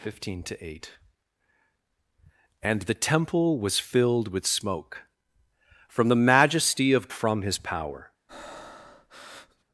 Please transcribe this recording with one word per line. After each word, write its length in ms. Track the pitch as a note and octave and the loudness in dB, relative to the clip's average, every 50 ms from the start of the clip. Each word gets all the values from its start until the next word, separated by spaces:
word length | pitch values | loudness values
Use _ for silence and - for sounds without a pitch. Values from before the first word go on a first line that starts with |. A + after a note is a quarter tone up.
Fifteen 400 | - A2 G#2+ - - G#2+ F#2+ F2 | -10 -12 -12 -10 -8 -8 -8 -8
to 240 | E2+ - G#2+ - F2+ | -8 -10 -12 -10 -10
eight. 280 | E2 D#2 E2 - - - _ _ _ _ _ _ _ _ _ _ _ _ _ _ _ _ _ _ _ _ _ _ _ _ _ _ - _ _ _ _ _ _ | -14 -14 -14 -16 -20 -20 _ _ _ _ _ _ _ _ _ _ _ _ _ _ _ _ _ _ _ _ _ _ _ _ _ _ -20 _ _ _ _ _ _
And 220 | - G#2+ A2 G#2 F#2 | -2 -2 -2 -2 -2
the 120 | - A2+ | -4 -4
temple 640 | - - - D#3 D#3+ E3 - - E3+ E3+ E3+ D#3+ B2 | -2 0 0 2 0 0 0 0 2 2 2 2 0
was 180 | G2+ G2 - | 0 -2 -2
filled 520 | - - - - B2 B2 A#2+ A#2+ A#2+ A2 G2+ | -2 -6 0 2 4 4 4 2 0 -2 -2
with 180 | F2+ F#2+ - | -4 -4 -2
smoke 560 | - - - - G#2 F#2+ D#2 D2+ _ - - - _ _ _ _ _ _ _ _ _ _ _ _ _ - - - | -2 -4 -2 -2 -4 -6 -6 -8 _ -20 -20 -20 _ _ _ _ _ _ _ _ _ _ _ _ _ -20 -20 -20
from 220 | _ - - A2+ A#2 | _ 0 0 2 4
the 60 | B2 | 4
majesty 760 | A#2+ A#2+ B2+ B2+ C3+ D3 D3 D#3+ D#3+ - - - - C3+ C3+ | 6 6 8 8 8 6 6 4 0 0 0 0 2 4 4
of 200 | C3+ B2 - - | 4 4 2 -2
From 300 | - - - A2 A2 G#2+ | -8 -2 0 0 0 0
his 180 | F#2+ G2+ F2+ - | -2 -2 -4 -4
power. 480 | - - F#2 E2+ D#2 D2 C#2 C2+ - - _ _ _ _ - - - - - - - - - - - - - - _ _ - - - - - - - _ _ _ _ _ | -6 -6 -6 -6 -6 -8 -10 -12 -18 -20 _ _ _ _ -20 -18 -16 -16 -16 -18 -18 -20 -20 -20 -20 -20 -20 -20 _ _ -20 -20 -20 -20 -20 -20 -20 _ _ _ _ _